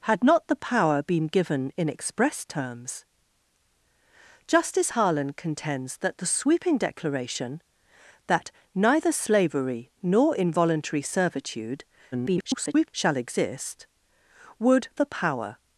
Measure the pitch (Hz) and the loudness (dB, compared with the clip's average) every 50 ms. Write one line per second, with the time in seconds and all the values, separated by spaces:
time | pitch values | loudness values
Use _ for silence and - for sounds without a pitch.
0 | - - 220 180 - 269 339 311 _ - 302 - - - 247 233 180 156 147 143 | 2 0 2 4 6 4 4 4 _ -2 -4 -4 -2 -2 0 2 4 4 2 2
1 | 147 - 180 165 160 156 - 190 170 - 160 135 131 139 - - 170 151 - - | 0 0 0 0 0 2 0 0 0 2 -2 -2 -2 -4 -4 -2 -2 -2 -4 -6
2 | - - _ - 226 294 - - - - - 156 131 127 120 120 123 127 - - | -10 -10 _ 0 0 0 0 -4 -12 -8 -6 -6 -6 -6 -8 -12 -12 -12 -14 -14
3 | _ _ _ _ _ _ _ _ _ _ _ _ _ _ _ _ _ _ _ _ | _ _ _ _ _ _ _ _ _ _ _ _ _ _ _ _ _ _ _ _
4 | _ _ _ - - - - _ _ - - 339 330 - - 370 359 - - 240 | _ _ _ -20 -20 -20 -20 _ _ 2 2 2 2 2 -2 -2 -2 0 0 2
5 | 214 185 160 147 143 139 143 - - 165 151 - - 151 143 131 131 131 - - | 2 2 2 0 -2 -4 -6 -6 -4 -4 -4 -4 -4 -4 -4 -4 -6 -8 -10 -6
6 | - 185 - - 185 - - - - 277 330 339 - 359 311 214 196 - - - | -6 -6 -6 -4 -4 -4 -2 0 2 2 2 2 2 0 0 2 0 -4 -4 -4
7 | - 151 139 135 123 135 - - 135 120 139 170 _ _ _ _ _ _ _ _ | -4 -4 -2 -2 -4 -6 -6 -6 -6 -6 -6 -10 _ _ _ _ _ _ _ _
8 | - - _ _ _ - 180 165 - - _ _ _ _ _ 185 202 226 277 320 | -20 -20 _ _ _ 0 0 0 0 -6 _ _ _ _ _ 2 4 4 4 4
9 | - 349 294 - - - 214 208 185 151 - 143 131 131 123 117 120 _ _ _ | 2 0 -2 0 0 2 4 4 4 2 0 -2 -2 -2 -4 -6 -8 _ _ _
10 | - 175 185 226 277 320 - - 185 175 156 175 170 165 160 156 151 - - 147 | -2 2 4 4 4 4 2 2 0 0 2 2 2 2 2 0 -2 -4 -4 -4
11 | 135 - - 185 185 170 - 139 - - - 113 110 113 131 - - _ _ _ | -4 -2 -2 0 0 0 -2 -6 -10 -8 -10 -8 -8 -8 -8 -10 -10 _ _ _
12 | - _ 127 123 123 160 185 - - - 262 - - 294 285 302 320 _ - - | -14 _ -6 -4 -2 0 0 -2 0 -4 -6 -4 -4 0 2 0 0 _ -4 -2
13 | - 175 147 131 120 - - - 151 95 117 135 - - - _ - _ _ _ | 0 0 0 0 -4 -4 -2 -2 -2 -2 -4 -8 -10 -12 -12 _ -20 _ _ _
14 | _ _ _ _ _ _ _ - - - - _ 214 254 254 262 - - _ - | _ _ _ _ _ _ _ -20 -20 -20 -10 _ 2 4 4 4 2 -2 _ -4
15 | 285 _ - - - 165 139 123 110 101 117 _ _ _ _ | -4 _ -2 -2 -2 -2 -2 -2 -6 -8 -10 _ _ _ _